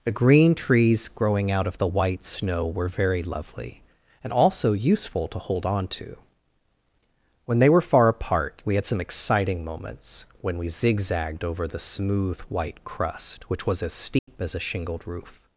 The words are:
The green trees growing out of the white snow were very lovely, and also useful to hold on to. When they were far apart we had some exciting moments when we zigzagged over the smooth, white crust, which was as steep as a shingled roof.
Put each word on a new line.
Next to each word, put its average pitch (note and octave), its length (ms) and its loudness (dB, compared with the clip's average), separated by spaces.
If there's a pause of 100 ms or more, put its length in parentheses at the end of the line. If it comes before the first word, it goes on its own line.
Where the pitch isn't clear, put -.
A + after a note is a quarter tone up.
The A#2 80 -2
green D3 440 6
trees A#2 540 2
growing G2+ 420 0
out F#2+ 160 0
of F2+ 100 -6
the G2+ 80 0
white F#2 400 -2
snow F2 400 -2
were F2 220 -2
very F#2 340 0
lovely, - 640 -10 (400)
and B2 100 -6
also B2+ 400 4
useful G#2 540 0
to - 100 -10
hold F#2 260 -4
on F#2+ 260 -2
to. - 280 -10 (1300)
When A#2+ 140 2
they C3 100 8
were E3+ 120 6
far B2 260 6
apart E2 580 -2
we G2+ 100 0
had G2+ 120 0
some F#2+ 160 0
exciting F#2+ 600 0
moments - 600 -8 (160)
when F2 180 -4
we E2+ 120 -4
zigzagged F2+ 720 -2
over E2+ 240 -4
the - 120 -8
smooth, G2 680 -2
white E2+ 380 -6
crust, - 640 -6
which - 160 -4
was G2 160 0
as E2 100 -4
steep - 460 -2
as F2 160 -6
a F2 60 -4
shingled E2 480 -6
roof. - 340 -12 (140)